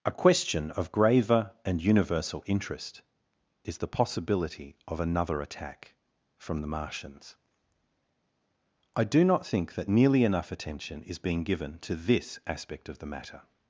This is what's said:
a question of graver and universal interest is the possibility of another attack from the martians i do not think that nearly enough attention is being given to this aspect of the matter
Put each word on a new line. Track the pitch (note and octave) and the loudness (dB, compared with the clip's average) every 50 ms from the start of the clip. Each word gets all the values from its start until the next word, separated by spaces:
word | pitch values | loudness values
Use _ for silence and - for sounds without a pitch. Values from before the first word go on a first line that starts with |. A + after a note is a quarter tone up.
| _ | _
a | - | -4
question | - - - F3+ F3+ - - - - E2 D2+ D#2 | -4 4 4 4 6 4 0 -2 -4 -4 -4 -4
of | - - F2 - | -4 -6 -6 -4
graver | - G#2 G#2+ A2 B2 C3 A2 G#2 A#2 A2+ G#2+ G#2 _ _ _ | 2 4 4 6 6 4 6 4 4 2 2 -2 _ _ _
and | F#2+ F2+ E2 | -2 -2 0
universal | E2 G2+ A2 G#2 F2+ - E2+ D#2+ D2+ - - D2+ - | 4 4 4 4 4 2 0 -2 -2 -4 -8 -8 -4
interest | - G2 G2 - - - - - - - - _ _ _ _ _ _ _ _ _ _ _ _ _ | -2 -2 -2 -2 -4 -10 -10 -10 -16 -16 -20 _ _ _ _ _ _ _ _ _ _ _ _ _
is | E2+ E2 | -12 -6
the | - - | -6 -8
possibility | - - - A#2+ - - F#2+ E2+ E2 G#2 F#2 E2+ D#2 - - C#2+ C#2+ - _ _ - | -4 0 0 0 0 0 -6 -2 0 0 0 0 -4 -6 -12 -16 -16 -18 _ _ -8
of | - D#2 | -4 -2
another | E2+ E2+ E2+ F2 E2+ D#2+ D#2 D2 | 0 0 0 0 0 0 -2 -4
attack | D2 - - - E2+ C#2+ - _ - - _ _ _ _ _ _ _ _ _ | -6 -8 -10 -12 -12 -12 -12 _ -20 -20 _ _ _ _ _ _ _ _ _
from | _ - - E2+ D#2 | _ -8 -6 -6 -4
the | D2+ D2+ | -4 -4
martians | D#2 D#2 D2+ D2+ - - - C#2+ C#2 D2 - - - _ _ _ _ _ _ _ _ _ _ _ _ _ _ _ _ _ _ _ _ _ _ _ _ _ _ _ _ _ _ _ _ | -6 -6 -6 -8 -10 -12 -14 -14 -18 -18 -20 -20 -20 _ _ _ _ _ _ _ _ _ _ _ _ _ _ _ _ _ _ _ _ _ _ _ _ _ _ _ _ _ _ _ _
i | A#2 | -2
do | A2+ G#2+ C3 D3+ F3+ | 0 4 4 6 6
not | F#3 F#3 - - | 6 4 2 0
think | - - G2 E2+ - - | -2 -2 -2 -2 -2 -6
that | - D#2+ F#2 | -8 -2 2
nearly | G2+ A2+ B2+ C#3 C3+ C3+ | 6 6 6 6 6 6
enough | A#2+ G#2 F#2+ F2 E2 - | 4 4 2 0 -2 -4
attention | F#2+ - - D#2+ D2+ D2 - - - D2 D2 | -10 -10 -8 -10 -10 -10 -10 -12 -12 -12 -10
is | - F2 D#2+ | -12 -12 -4
being | - F2+ E2+ E2 D#2+ | -2 -2 0 0 0
given | D#2 F#2 D#2 D#2 C#2+ E2 E2 | -2 -2 -4 -4 -10 -10 -14
to | - - F2+ | -8 -8 -8
this | D#2+ E2 G2 A#2+ F#2+ - - - - _ | -4 2 2 2 2 2 -6 -16 -12 _
aspect | - D#2+ - - - D#2 - _ - | -8 -8 -8 -8 -14 -14 -12 _ -14
of | D2+ - | -12 -10
the | E2 | -10
matter | D2+ D2 C#2 - - - - - _ _ _ _ | -10 -10 -10 -12 -14 -18 -20 -20 _ _ _ _